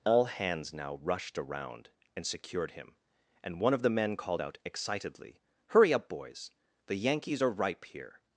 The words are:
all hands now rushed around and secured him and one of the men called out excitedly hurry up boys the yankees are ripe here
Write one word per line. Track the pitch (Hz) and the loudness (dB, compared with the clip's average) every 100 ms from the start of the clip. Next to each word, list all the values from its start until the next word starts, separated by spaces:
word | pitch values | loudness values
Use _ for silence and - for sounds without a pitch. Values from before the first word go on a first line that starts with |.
all | 110 117 | 8 6
hands | 123 - 95 82 76 | 6 0 -2 -2 -4
now | 78 71 71 | -8 -8 -6
rushed | 76 90 - - | -2 -2 -2 -8
around | 69 71 67 58 - _ _ | -6 -6 -8 -12 -18 _ _
and | - | -8
secured | 85 85 - 92 80 | -8 -8 -6 -4 -4
him | - 62 _ _ _ _ _ | -8 -18 _ _ _ _ _
and | 95 85 | -10 0
one | 113 | 2
of | 135 | 4
the | 123 | 2
men | 113 107 104 | 2 0 -2
called | - 85 | -4 -4
out | 71 - | -4 -8
excitedly | - - - 101 78 - - - _ _ _ | -12 -8 -6 -6 -6 -12 -20 -20 _ _ _
hurry | - 202 | 6 8
up | 127 - | 6 0
boys | 78 65 - - _ _ _ - | -10 -10 -14 -16 _ _ _ -6
the | 98 | 0
yankees | 120 151 151 139 | 0 0 -2 0
are | 131 | 0
ripe | 98 98 85 | 2 -2 -2
here | - 69 62 - _ | -12 -14 -14 -18 _